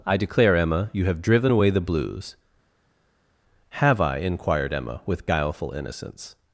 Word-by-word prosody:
"I - - +1
declare, - - +3
Emma, 85 +4 0
you 95 -2 -1
have 90 -3 -1
driven 115 +8 +3
away 105 -5 +4
the 100 0 0
blues." 85 -3 -5 1.3
"Have 145 -7 +3
I?" 75 -5 0
inquired 85 -6 -2
Emma 65 -3 -7
with - - -5
guileful 75 -5 -2
innocence. 65 -4 -11
85 Hz, 145 wpm, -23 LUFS, 75-100 Hz, 1.3 s, away